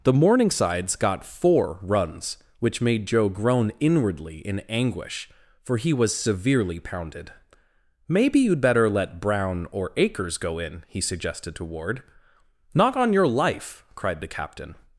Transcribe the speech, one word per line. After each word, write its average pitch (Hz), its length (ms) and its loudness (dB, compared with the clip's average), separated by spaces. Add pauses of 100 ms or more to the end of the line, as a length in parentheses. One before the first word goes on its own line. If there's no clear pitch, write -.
The 131 100 4
Morningsides 139 840 2
got 98 260 0
four 131 580 2
runs, 92 580 -2 (200)
which 117 220 0
made 117 240 2
Joe 110 240 2
groan 110 440 2 (100)
inwardly 95 560 0
in 98 220 -6
anguish, - 680 -4 (320)
for 127 140 -2
he 135 160 0
was 117 240 2
severely 98 640 0
pounded. 82 540 -12 (760)
"Maybe 247 320 4
you'd 185 220 4
better 117 280 4
let 92 300 -2
Brown 98 520 -2
or 95 260 -4
Akers 120 400 -2
go 82 200 -4
in," 80 300 -8
he 98 140 -6
suggested 82 540 -6
to 87 100 -10
Ward. 82 360 -6 (720)
"Not 240 220 4
on 247 160 2
your 190 160 4
life!" 123 560 -4 (100)
cried 87 280 -4
the 82 60 -10
captain. - 480 -10 (220)